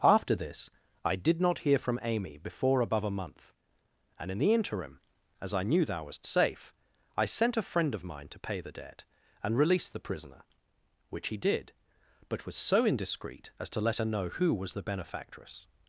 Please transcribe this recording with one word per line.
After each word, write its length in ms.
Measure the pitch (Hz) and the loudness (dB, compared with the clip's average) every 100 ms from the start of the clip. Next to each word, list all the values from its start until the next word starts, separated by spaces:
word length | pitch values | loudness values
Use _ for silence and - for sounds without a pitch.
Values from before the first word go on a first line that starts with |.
After 320 | 143 214 - | 8 6 4
this 360 | 98 78 - - _ _ _ | 0 0 -6 -12 _ _ _
I 100 | 82 | -2
did 240 | 92 110 165 | 2 2 4
not 200 | 180 170 | 2 2
hear 180 | 147 139 | 4 4
from 220 | - 117 | 4 -2
Amy 380 | 117 113 87 73 | 0 -2 -2 -6
before 420 | 82 - 131 131 | -10 -2 2 2
above 220 | 110 110 | 2 2
a 80 | 101 | 0
month, 420 | 98 85 - - _ _ _ _ _ _ _ | -2 -6 -10 -20 _ _ _ _ _ _ _
and 140 | 87 | -6
in 80 | 98 | 0
the 120 | 165 | 2
interim 480 | 226 208 101 71 67 _ _ _ _ | 2 0 -4 -6 -12 _ _ _ _
(as 140 | 117 | -2
I 80 | 101 | -2
knew 240 | 98 170 | 2 2
thou 200 | 123 85 | 2 -2
wast 200 | 73 - | -6 -8
safe), 480 | - 180 143 - - _ _ _ _ | -2 2 2 0 -18 _ _ _ _
I 100 | - | -2
sent 300 | 107 - 240 | 0 2 2
a 60 | 226 | 0
friend 320 | - 170 156 | 0 0 2
of 100 | 107 | -2
mine 240 | 90 73 73 | -6 -10 -12
to 100 | - | -12
pay 220 | - 98 | -6 -4
the 100 | 78 | -4
debt, 320 | 73 69 - - _ _ _ | -10 -12 -16 -20 _ _ _
and 160 | 107 113 | 0 2
release 300 | 156 185 - | 4 2 0
the 180 | - - | -8 -6
prisoner, 340 | 82 73 67 - _ _ _ _ _ _ | -6 -6 -16 -20 _ _ _ _ _ _
which 160 | 85 - | -8 -6
he 100 | 104 | -2
did, 360 | 185 175 - _ _ _ _ _ - | 0 0 -4 _ _ _ _ _ -6
but 180 | 110 - | -4 -2
was 80 | |
so 280 | - - 208 | 0 4 4
indiscreet 680 | 240 127 95 - 69 64 - _ | 4 2 -2 -4 -6 -10 -18 _
as 100 | 92 | -4
to 100 | - | 0
let 180 | 110 113 | 0 2
her 80 | 110 | 0
know 240 | 107 90 | 0 -2
who 240 | - 180 | 0 0
was 180 | 104 95 | 0 -4
the 100 | 104 | -4
benefactress. 880 | 95 98 82 85 - - - - - _ | -4 -6 -6 -10 -10 -16 -16 -18 -18 _